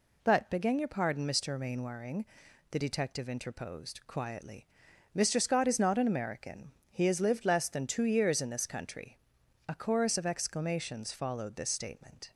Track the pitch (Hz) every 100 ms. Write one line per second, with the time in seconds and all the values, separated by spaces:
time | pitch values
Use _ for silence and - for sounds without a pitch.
0 | _ _ - 202 - 180 214 269 302 202
1 | 170 143 143 135 - 135 131 123 123 120
2 | 120 170 220 - - - _ 151 143 -
3 | 135 - 123 123 - - 117 85 80 -
4 | - 151 117 113 - 101 _ _ - -
5 | _ 180 208 240 - 254 254 240 190 208
6 | 247 156 117 110 - - 139 _ _ -
7 | 180 175 202 226 185 175 - 147 131 -
8 | 233 220 202 151 123 120 - 113 85 -
9 | - - _ _ _ _ - 160 - 226
10 | 226 - 175 175 - 156 165 170 - 117
11 | 110 - 131 120 107 104 - - 113 -
12 | - - -